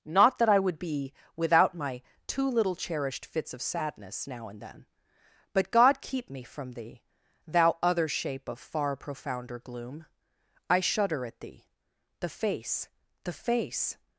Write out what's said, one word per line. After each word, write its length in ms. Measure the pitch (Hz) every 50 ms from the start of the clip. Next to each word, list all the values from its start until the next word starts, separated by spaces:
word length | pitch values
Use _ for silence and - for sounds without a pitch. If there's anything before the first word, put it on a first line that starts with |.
| _
Not 360 | 151 160 190 208 262 - -
that 100 | 233 220
I 100 | 208 196
would 200 | 190 190 165 -
be 340 | 190 165 151 143 139 135 _ _ - _ _
without 400 | - 165 160 165 160 185 - -
my 260 | 175 147 139 127 123 _ _ _ _ _
too 220 | - - - 269 269
little 260 | 247 233 208 190 180
cherished 500 | - - - 170 151 143 135 131 - -
fits 280 | - - 160 151 - -
of 80 | 127
sadness 640 | - - - 170 156 151 - - 104 92 - - -
now 200 | 143 127 120 113
and 140 | 101 104 104
then; 260 | 117 95 - - 127 _ _ _ _ _ _ _ _ _ _ _ _ _ _
but 180 | 190 190 -
God 300 | - 233 240 269 277 -
keep 280 | - - - 262 - -
me 140 | 139 131 123
from 280 | - - - 135 127
thee, 320 | 120 123 110 117 - - _ _ _ _ _ _ _ _ _
thou 320 | - 151 170 165 - - _
other 260 | - 175 180 170 160
shape 400 | 151 - - - 151 135 135 _
of 120 | 123 120 -
far 360 | - - - 156 147 143 139
profounder 640 | 135 - - 139 - - 143 127 123 123 120 120 120
gloom! 460 | _ - 123 120 120 123 139 160 165 _ _ _ _ _ _ _ _ _ _ _ _ _
I 100 | 175 185
shudder 460 | 185 - - 220 202 185 160 135 123
at 140 | 117 _ _
thee! 280 | - 104 - - _ _ _ _ _ _ _ _ _ _ _ _
The 100 | - 170
face! 600 | - - - 214 180 120 113 - - - - _ _ _ _ _ _ _ _
the 100 | 180 165
face! 640 | - - - 240 240 185 120 - - - - - _ _ _ _